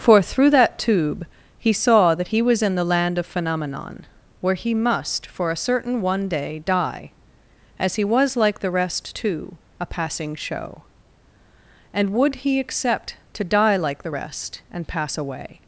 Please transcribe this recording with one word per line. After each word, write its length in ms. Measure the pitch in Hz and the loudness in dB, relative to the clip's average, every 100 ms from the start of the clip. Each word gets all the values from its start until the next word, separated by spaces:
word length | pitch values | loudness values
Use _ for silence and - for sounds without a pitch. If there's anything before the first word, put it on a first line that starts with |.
For 180 | - 214 | 8 6
through 260 | 180 - 285 | 6 4 6
that 300 | 277 240 - | 6 4 2
tube 480 | - 202 151 147 165 - _ _ | 2 2 2 -2 -10 -16 _ _
he 120 | 226 | 0
saw 440 | 208 - 226 175 | 2 4 6 6
that 140 | 165 180 | 2 0
he 120 | 220 | 0
was 220 | 233 226 | 2 2
in 100 | 208 | 2
the 100 | 185 | 0
land 360 | 175 175 175 175 | 2 2 0 -2
of 80 | 170 | -4
Phenomenon 800 | 180 165 160 147 139 - - - - _ _ | -4 -2 -2 -4 -8 -10 -14 -18 -20 _ _
where 160 | 180 | -2
he 180 | 185 233 | -2 -2
must 540 | 220 233 175 143 - - | 0 0 -2 -4 -8 -10
for 240 | - 170 | -4 -4
a 40 | |
certain 460 | 165 - 247 - 247 | -2 -2 -2 -2 -2
one 260 | 185 190 196 | -2 -2 -2
day 360 | 160 147 156 | -4 -4 -6
die 460 | 156 185 139 123 143 _ _ _ _ _ _ - | -2 0 0 -6 -14 _ _ _ _ _ _ -4
as 200 | 185 - | -2 0
he 60 | |
was 320 | 202 240 277 | 0 2 2
like 260 | 247 214 202 | 2 0 0
the 100 | 190 | -2
rest 440 | 180 180 - - | 0 -2 -4 -10
too 440 | - 220 160 - 170 _ _ | -6 -4 -4 -8 -16 _ _
a 40 | |
passing 520 | 175 - 160 - 151 156 | -8 -4 -6 -4 -8 -8
show. 480 | - - 104 - - _ _ _ _ _ _ _ - - - | -8 -8 -8 -14 -20 _ _ _ _ _ _ _ -20 -20 -8
And 200 | 196 202 | -2 0
would 240 | 214 285 277 | 2 2 2
he 240 | 277 269 | -2 -2
accept 560 | 262 - 247 220 - - _ | -2 -4 -2 -2 -6 -18 _
to 100 | - | -8
die 320 | 180 208 214 | 0 2 4
like 300 | 196 156 143 | 2 -2 -4
the 80 | 170 | -6
rest 540 | 147 - - - - _ | -6 -8 -10 -12 -14 _
and 200 | 175 165 | -10 -6
pass 280 | 170 151 - | -6 -6 -6
away? 440 | 139 131 - - | -6 -8 -14 -18